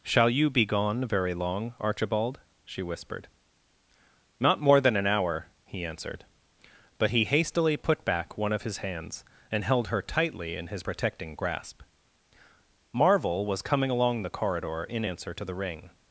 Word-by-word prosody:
"Shall 115 -2 +5
you 150 +5 +4
be 130 -5 +5
gone 105 +4 0
very 95 -6 0
long, 95 +7 -3
Archibald?" 110 +4 -1 0.3
she - - -8
whispered. 85 -2 -8 1.1
"Not - - +5
more 140 -1 +7
than 130 -5 +5
an 100 - +1
hour," 90 -6 +1
he 90 -2 -7
answered. 80 -1 -8 0.7
But 110 - +2
he 115 -2 +5
hastily 155 +4 +3
put 160 +1 0
back 85 -1 -1
one 105 0 -1
of 105 -1 -1
his 105 -3 -4
hands, 90 -6 -7 0.3
and 105 -1 0
held 120 +2 +2
her 115 -3 0
tightly 95 - -1
in 85 - -7
his - - -7
protecting 80 -1 -4
grasp. - - -5 1.1
Marvel 130 - +4
was 100 -1 -2
coming 135 +1 +1
along 120 -2 +2
the 90 - -4
corridor 80 -1 -3
in 115 -1 -3
answer 90 -5 -5
to - - -8
the 95 - -7
ring. 90 -2 -6
105 Hz, 165 wpm, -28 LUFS, 90-125 Hz, 1.1 s, more